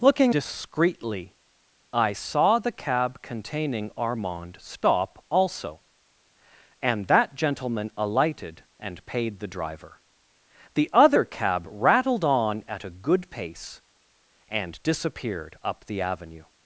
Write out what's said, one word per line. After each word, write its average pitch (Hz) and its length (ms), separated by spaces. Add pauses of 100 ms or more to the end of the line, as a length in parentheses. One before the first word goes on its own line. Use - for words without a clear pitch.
Looking 254 340
discreetly, 117 1080 (540)
I 110 220
saw 175 460
the 226 120
cab 127 520
containing 117 720
Armand 95 640
stop - 720
also, 165 520 (1000)
and 113 240
that 185 300
gentleman 123 600
alighted 107 680 (160)
and 90 260
paid 113 320
the 104 80
driver. 82 540 (760)
The 151 180
other 190 320
cab 90 460
rattled 175 540
on 110 420
at 104 180
a 98 60
good 131 400
pace - 520 (680)
and 95 340
disappeared 107 800
up 98 220
the 98 180
Avenue. 82 440 (200)